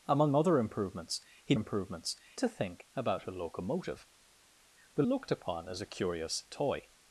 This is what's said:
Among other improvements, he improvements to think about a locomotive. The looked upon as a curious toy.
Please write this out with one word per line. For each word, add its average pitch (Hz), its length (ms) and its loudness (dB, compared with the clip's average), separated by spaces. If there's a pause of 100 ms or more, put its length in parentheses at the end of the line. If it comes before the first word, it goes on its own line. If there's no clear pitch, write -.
Among 143 260 6
other 156 240 6
improvements, 98 640 -2 (240)
he - 80 4
improvements 104 640 -2 (200)
to 254 120 0
think - 480 -6
about 113 300 -2
a - 40 -6
locomotive. 90 760 -4 (880)
The 151 80 2
looked 131 300 2
upon 85 380 -4
as 92 120 -8
a 101 60 -6
curious 85 640 -4
toy. 98 380 -4 (220)